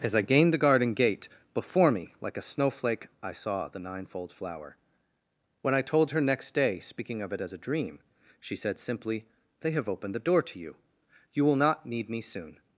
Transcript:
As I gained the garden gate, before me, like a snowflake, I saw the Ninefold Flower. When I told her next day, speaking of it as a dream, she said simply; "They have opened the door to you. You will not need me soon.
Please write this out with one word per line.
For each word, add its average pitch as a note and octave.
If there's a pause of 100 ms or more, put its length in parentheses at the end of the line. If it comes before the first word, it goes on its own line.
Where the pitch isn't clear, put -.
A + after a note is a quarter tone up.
As G#2+
I A2
gained D3+
the D#3+
garden C3
gate, G#2+ (260)
before D#3+
me, F2+
like G#2+
a A2+
snowflake, B2+ (120)
I F#2
saw F#2+
the F#2
Ninefold F#2
Flower. D#2+ (840)
When C3+
I C3+
told D#3
her D#3
next C3+
day, A#2+
speaking A2
of G2
it F#2+
as F#2
a F2+
dream, B2 (400)
she -
said G2
simply; A2 (320)
"They D#3+
have B2+
opened G2
the A2+
door E3+
to -
you. D#2+ (560)
You D3
will D3
not D3+
need A#2
me A#2
soon. D#2+ (160)